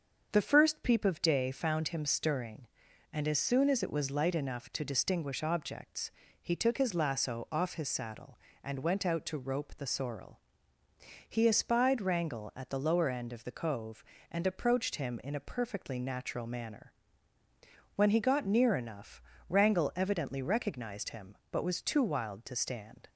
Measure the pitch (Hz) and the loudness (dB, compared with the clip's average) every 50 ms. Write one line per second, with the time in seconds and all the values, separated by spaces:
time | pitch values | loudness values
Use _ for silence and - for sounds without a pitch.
0 | _ _ _ _ _ _ - 208 208 - - 294 311 311 - _ - - 233 220 | _ _ _ _ _ _ 2 2 4 8 8 8 8 8 2 _ 2 2 2 4
1 | - 196 170 - - 160 147 135 127 131 131 - - 160 156 156 156 - - 156 | 4 2 0 2 2 2 2 2 0 -2 -4 -2 -2 0 0 0 0 -2 -2 -2
2 | 151 143 - - - 160 147 131 120 113 110 - 131 _ _ _ _ - - _ | -2 -2 -2 0 0 0 0 0 -2 -6 -10 -14 -18 _ _ _ _ -20 -20 _
3 | _ _ - 151 147 151 151 - - - 240 262 277 285 277 - - - - 147 | _ _ -4 -2 0 0 0 0 0 2 4 4 4 4 2 2 0 -2 -2 -2
4 | 139 135 139 147 156 180 175 160 139 135 127 120 - - - - 147 127 139 - | -2 0 0 0 0 2 0 0 -2 -2 -4 -6 -8 -10 -6 -6 -4 -2 -2 -2
5 | - - 185 175 147 143 127 - - 156 170 165 - - - - - _ _ - | 0 0 -2 -2 -2 -4 -4 -4 -2 -2 -2 -2 -4 -6 -10 -10 -12 _ _ -10
6 | - - _ - - - _ _ _ - 175 - - 233 233 - 269 233 185 170 | -10 -10 _ -20 -20 -20 _ _ _ -4 -4 2 2 0 2 2 0 0 2 0
7 | 156 139 135 123 - - 117 117 - _ - 156 180 180 - - 147 - - - | 0 0 0 0 -2 -2 -2 -4 -6 _ -2 -2 -2 -2 -2 -6 -6 -4 -4 -6
8 | 123 113 110 - - - - _ - - - _ - 139 139 131 131 160 190 196 | -6 -6 -8 -12 -14 -18 -20 _ -20 -20 -20 _ -8 -6 -6 -2 0 0 0 0
9 | - 185 165 165 - - - 139 127 135 135 143 143 - - - 143 131 - - | 0 0 0 0 -2 -4 -6 -6 -4 -2 -4 -4 -4 -6 -8 -8 -6 -6 -4 -4
10 | 135 123 117 92 - - - _ _ _ _ _ _ _ _ _ _ _ _ _ | -4 -4 -4 -8 -10 -14 -18 _ _ _ _ _ _ _ _ _ _ _ _ _
11 | - - - - - _ - 220 226 226 220 - - - 233 233 247 262 269 247 | -20 -20 -20 -20 -20 _ 0 4 4 4 4 2 0 2 2 4 4 2 2 2
12 | 196 185 175 170 170 160 127 110 104 104 _ - 127 _ - 135 139 156 170 175 | 0 0 0 0 0 -2 -4 -6 -8 -8 _ -10 -6 _ -2 0 2 2 4 4
13 | 165 139 127 123 120 120 120 113 - 123 - - - 165 139 117 110 110 113 - | 4 2 0 -2 -4 -6 -8 -8 -8 -10 -8 -4 -2 -2 -2 -2 -4 -8 -10 -14
14 | - - - - - _ - 170 165 185 - - - 240 240 247 - - - - | -18 -20 -20 -20 -16 _ -6 -2 -2 -2 -2 0 2 2 2 4 2 -4 -4 -2
15 | 139 123 123 - - 139 147 147 - - - - 240 - - - - - 131 127 | -2 -2 -2 -4 -4 -4 -6 -6 -6 -6 -2 -2 -2 -2 -4 -8 -6 -4 -4 -2
16 | 123 131 127 127 - - - 123 117 117 123 120 120 113 107 - - - _ _ | -2 -2 -4 -4 -6 -6 -6 -6 -4 -4 -4 -6 -6 -8 -10 -12 -16 -20 _ _
17 | _ _ _ _ _ _ _ _ _ _ _ _ - - - - _ _ _ - | _ _ _ _ _ _ _ _ _ _ _ _ -20 -20 -20 -20 _ _ _ 2
18 | 208 208 208 226 208 254 269 294 226 190 202 233 254 247 185 131 120 117 104 101 | 4 6 4 4 4 2 2 2 2 2 4 4 6 4 4 2 -2 -6 -10 -12
19 | - - - - - - - - - - 165 196 202 220 208 180 151 - - 175 | -14 -16 -20 -20 -20 -20 -20 -20 -8 0 4 4 4 6 4 4 2 2 0 0
20 | 185 185 202 185 143 - - 139 127 139 202 247 - 208 147 127 120 107 101 104 | 0 0 0 0 0 -2 -2 -4 0 0 0 0 0 -2 -4 -4 -8 -8 -6 -8
21 | - - - 110 95 92 101 _ _ _ - - - 180 175 - - - - 294 | -8 -8 -8 -10 -12 -12 -18 _ _ _ -4 -2 0 0 -2 -2 -4 0 2 2
22 | 254 185 151 127 113 107 98 104 - - 127 - - - 131 113 104 110 - - | 2 2 0 -2 -2 -4 -6 -8 -10 -8 -6 -6 -4 -4 -6 -8 -8 -14 -18 -20
23 | - - _ | -20 -20 _